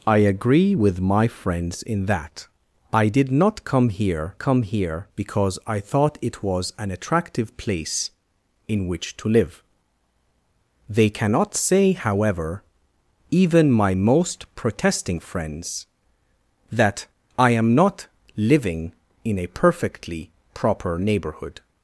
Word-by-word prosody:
I 110 -1 +5
agree 120 - +4
with 100 - +2
my 100 +4 +3
friends 90 -5 -5
in 105 -5 -4
that. 95 -6 -4 0.5
I 110 -1 +4
did 135 +4 +2
not 195 +11 +2
come 125 -3 +3
here 95 -3 -3
come 130 -3 +2
here 95 -4 -4
because 100 -2 -2
I 110 -3 -3
thought 140 +9 0
it 115 -2 -6
was 90 -1 -2
an 100 -3 -6
attractive 125 - -3
place 90 -8 -3 0.6
in 105 -4 -2
which 90 -1 -6
to - - -6
live. 115 +1 +2 1.2
They 110 0 +4
cannot 110 - 0
say, 190 +1 +5
however, 100 - -2 0.7
even 165 -4 +5
my 100 -5 +3
most 130 - +2
protesting 190 - -1
friends, 80 -2 -8 0.8
that - - +1 0.3
I 125 -1 +7
am 115 0 +3
not 185 +7 +3 0.3
living 100 - +1 0.3
in 105 -5 -2
a 90 - -5
perfectly 90 - -1 0.2
proper 85 -1 -2
neighborhood. 100 -6 -4
105 Hz, 125 wpm, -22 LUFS, 95-130 Hz, 1.2 s, I